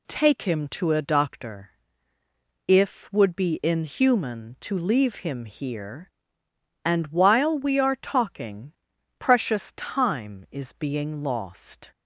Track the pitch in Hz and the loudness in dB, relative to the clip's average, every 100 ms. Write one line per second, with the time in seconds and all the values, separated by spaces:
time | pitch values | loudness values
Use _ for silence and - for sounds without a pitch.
0 | - - 302 277 202 156 147 - 165 156 | -12 2 2 2 0 -2 -2 -2 0 0
1 | 143 151 147 - 120 101 95 _ _ _ | 2 0 0 -4 -12 -12 -16 _ _ _
2 | _ _ _ _ _ _ - 185 196 - | _ _ _ _ _ _ 4 4 4 -4
3 | - 202 196 170 180 160 165 165 160 - | -4 4 4 4 -2 0 0 0 -2 2
4 | 262 233 135 117 113 127 - 190 175 247 | 4 4 0 -8 -12 -14 -6 -2 2 2
5 | 262 - 170 127 113 - 135 110 101 131 | 2 -2 -6 -4 -8 -8 -6 -6 -8 -12
6 | 185 _ _ _ _ _ _ _ 170 170 | -16 _ _ _ _ _ _ _ 0 0
7 | 156 160 190 233 302 311 277 269 269 262 | 0 4 4 6 2 0 0 2 0 -2
8 | - 262 214 - 117 104 135 _ _ _ | -2 0 0 -6 -10 -10 -14 _ _ _
9 | _ _ - 247 - 214 - - - - | _ _ 4 4 4 -2 -4 -12 -6 0
10 | 240 139 104 98 - 139 131 - 147 147 | 0 0 -6 -14 -10 -8 -8 -6 -4 -2
11 | 151 151 143 120 95 92 - - - _ | -4 -4 -4 -4 -6 -10 -12 -12 -16 _